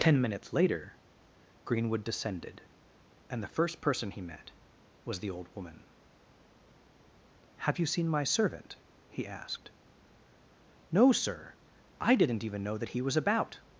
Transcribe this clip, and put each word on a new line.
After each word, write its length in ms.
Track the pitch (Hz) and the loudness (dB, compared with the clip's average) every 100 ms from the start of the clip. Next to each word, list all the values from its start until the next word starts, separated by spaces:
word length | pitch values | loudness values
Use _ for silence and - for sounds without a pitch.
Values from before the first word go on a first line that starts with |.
Ten 180 | 165 143 | 6 6
minutes 320 | 120 101 - | 4 -2 -2
later 460 | 131 175 85 92 - - - - - - - - | 2 2 2 -6 -18 -20 -20 -20 -20 -20 -18 -2
Greenwood 400 | 117 117 110 104 | 0 2 -2 -2
descended, 560 | - 113 92 90 90 - - - - - - - | -4 -4 -6 -8 -14 -20 -20 -20 -20 -20 -20 -8
and 140 | 120 | -6
the 40 | 98 | -4
first 340 | - 165 - | -2 -2 0
person 300 | 151 127 104 | -2 -2 -4
he 100 | 98 | -8
met 320 | 87 - - - - - - - | -10 -12 -18 -20 -20 -20 -20 -14
was 140 | - 92 | -8 -6
the 120 | 98 | -6
old 180 | 87 90 - | -6 -10 -12
woman.' 300 | 87 80 - - - - - - - - - - - - - - - - - - | -12 -14 -20 -20 -20 -20 -20 -20 -20 -20 -20 -20 -20 -20 -20 -20 -20 -20 -20 -4
Have 200 | - 147 | -2 0
you 60 | 160 | -2
seen 240 | - 165 | 0 0
my 160 | 151 139 | -2 0
servant?' 500 | - 214 85 - - - - - | 0 0 -2 -14 -20 -20 -20 -12
he 180 | - 104 | -8 -8
asked.' 460 | 98 - - - - - - - - - - - - - - - | -10 -10 -14 -14 -20 -20 -20 -20 -20 -20 -20 -20 -20 -20 -20 0
No, 220 | 165 262 | 6 8
sir. 400 | - - 85 85 - - - - - | 6 0 -6 -12 -20 -20 -20 -20 -4
I 160 | 185 247 | 2 4
didn't 280 | 143 113 | 4 2
even 180 | 107 101 | -2 -4
know 140 | 101 107 | -2 -4
that 140 | 113 | -4
he 100 | 123 | -2
was 160 | 131 143 | 0 0
about.' 440 | 143 220 - - - | 2 0 -2 -8 -20